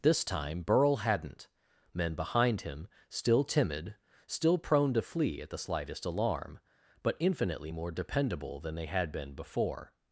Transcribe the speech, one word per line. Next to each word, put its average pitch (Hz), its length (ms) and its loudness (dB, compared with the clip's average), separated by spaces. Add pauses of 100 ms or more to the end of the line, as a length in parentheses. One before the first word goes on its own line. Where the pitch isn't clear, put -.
This 156 220 4
time 80 380 -4
Burl 135 360 4
hadn't 98 500 -2 (460)
men 85 200 0
behind 113 480 0
him, 76 260 -8 (200)
still 120 360 2
timid, 90 520 0 (300)
still 170 320 2
prone 143 360 4
to 113 80 4
flee 104 400 -2
at - 80 -10
the - 80 -6
slightest 78 480 -4
alarm, 90 540 -2 (420)
but - 180 0
infinitely 92 520 0
more 82 220 -4
dependable 85 680 -2
than 80 160 -4
they 82 100 -4
had 85 260 -2
been 69 220 -6
before. 76 600 -4 (180)